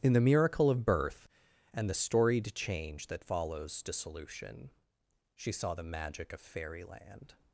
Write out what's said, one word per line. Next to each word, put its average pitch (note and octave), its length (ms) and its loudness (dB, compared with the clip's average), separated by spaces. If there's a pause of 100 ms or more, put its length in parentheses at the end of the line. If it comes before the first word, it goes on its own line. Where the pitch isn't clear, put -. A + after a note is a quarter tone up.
In C3 100 8
the A#2+ 80 8
miracle D3 500 6
of B2+ 160 2
birth D#2 420 0 (460)
and A2 160 0
the F#2 40 0
storied A2+ 600 2
change D#2+ 540 -6
that - 160 -8
follows D#2+ 600 -6
dissolution - 920 -10 (680)
she A2+ 160 -6
saw F2+ 200 -4
the E2 120 -8
magic D#2+ 480 -8
of - 80 -14
fairyland. F2 960 -14 (200)